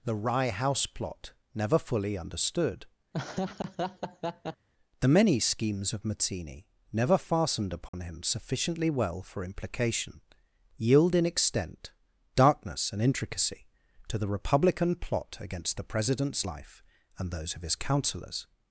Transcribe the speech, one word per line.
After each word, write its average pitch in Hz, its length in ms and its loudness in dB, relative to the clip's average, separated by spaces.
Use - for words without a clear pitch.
The 113 120 0
Rye 120 340 0
House 127 380 0
plot, - 460 -8
never 107 240 2
fully 104 400 0
understood; 92 720 -2
the 127 80 4
many 165 320 6
schemes 101 540 -2
of 104 100 -8
Mazzini, 87 640 -6
never 127 240 4
fastened 156 560 0
upon 87 300 -10
him 85 200 -10
sufficiently 160 680 -2
well 95 320 -2
for - 200 -10
implication, - 800 -4
yield 143 380 6
in 175 100 4
extent, - 720 -2
darkness 127 560 4
and 104 80 -4
intricacy, - 680 0
to - 100 -2
the 98 100 0
republican 170 680 4
plot - 460 -4
against - 380 -6
the - 60 -6
President's 117 600 0
life 76 380 -10
and 92 100 -2
those 82 260 -6
of 82 60 -10
his 82 140 -4
counselors. - 720 -2